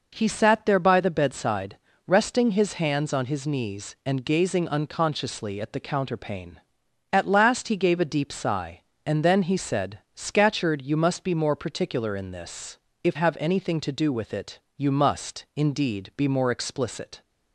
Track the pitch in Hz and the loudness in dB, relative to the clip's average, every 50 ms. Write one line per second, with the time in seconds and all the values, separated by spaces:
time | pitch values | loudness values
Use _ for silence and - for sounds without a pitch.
0 | _ _ - - 226 214 - - 226 214 220 220 _ - 202 190 165 190 185 185 | _ _ -4 -2 -2 -2 2 4 4 4 4 4 _ 2 2 4 6 6 4 6
1 | 180 190 156 160 147 135 - - - 123 107 98 98 101 - _ _ _ _ _ | 4 2 2 2 0 0 0 -2 -2 -2 -2 -2 -4 -8 -12 _ _ _ _ _
2 | _ - 175 208 220 - - 247 240 240 185 208 214 185 - - 170 147 143 143 | _ 2 4 4 4 2 0 2 2 2 2 2 0 0 -2 -2 -2 0 0 0
3 | 151 147 147 135 127 120 151 139 131 151 147 135 117 101 98 101 - - - _ | -2 -2 -2 -2 -2 -2 -4 -4 -2 -4 -2 -2 -4 -4 -6 -10 -12 -16 -18 _
4 | _ 135 135 131 120 - 156 165 180 180 - 180 170 - 147 147 151 - - - | _ -4 -4 -2 0 0 2 2 2 2 2 0 0 0 0 -2 -2 -4 0 0
5 | 165 160 143 - - 127 - - 117 104 98 101 107 - - 139 - - 151 139 | 0 0 0 -4 -6 -8 -8 -8 -8 -6 -6 -6 -8 -8 -8 -10 -8 -4 -4 -4
6 | 135 123 123 101 - - 104 92 87 87 82 - _ _ _ _ _ _ _ _ | -2 -4 -6 -10 -8 -10 -10 -10 -10 -14 -18 -20 _ _ _ _ _ _ _ _
7 | _ _ - 196 - - 196 202 214 233 254 - - - 220 180 190 180 175 175 | _ _ 0 0 2 4 4 6 6 6 4 0 -2 -4 -2 2 2 2 2 2
8 | 170 139 151 147 139 _ - - - 127 104 95 87 82 87 - _ _ _ _ | 0 0 0 -2 -2 _ -8 -4 -2 -2 -2 -2 -4 -8 -14 -18 _ _ _ _
9 | _ 151 156 151 151 170 185 202 185 156 190 180 - - 127 107 95 98 104 - | _ -2 0 2 4 4 4 4 4 2 -2 -2 -2 -4 -2 -4 -4 -4 -8 -16
10 | _ _ _ - - - _ 208 208 214 214 - - 165 156 143 131 135 156 160 | _ _ _ -14 -14 -2 _ 4 4 4 2 0 0 0 0 -2 -2 -2 0 2
11 | 160 175 175 - _ 185 175 160 156 151 147 - - 165 - - 190 - - 131 | 2 2 0 0 _ -2 -2 0 2 0 0 -2 -4 -8 -4 -4 -4 -2 -2 -4
12 | 113 107 101 98 95 92 90 87 85 - - - - - - _ _ _ _ _ | -2 -2 -4 -4 -6 -8 -10 -10 -12 -12 -14 -14 -14 -16 -16 _ _ _ _ _
13 | - 175 - 151 170 165 147 - 151 160 185 196 - - 170 156 - 151 135 123 | -2 -2 0 2 0 0 0 0 -2 0 0 0 0 -2 -4 -2 -4 -6 -2 0
14 | 156 151 131 113 101 _ - 101 90 - - - _ _ _ - 139 143 135 143 | 0 0 0 -2 -4 _ -6 -8 -8 -10 -16 -20 _ _ _ -2 0 0 4 4
15 | 147 131 90 - - - - - - _ _ 143 151 151 135 143 143 127 104 98 | 4 2 2 0 -8 -12 -14 -14 -18 _ _ 0 0 0 2 0 -2 -2 -2 -4
16 | 95 - _ - 143 139 135 131 131 123 117 - - - - - 127 107 - - | -8 -10 _ -2 0 0 2 2 2 0 0 -2 -6 -8 -4 -4 -4 -4 -4 -12
17 | - _ - - _ _ _ _ _ _ | -12 _ -16 -20 _ _ _ _ _ _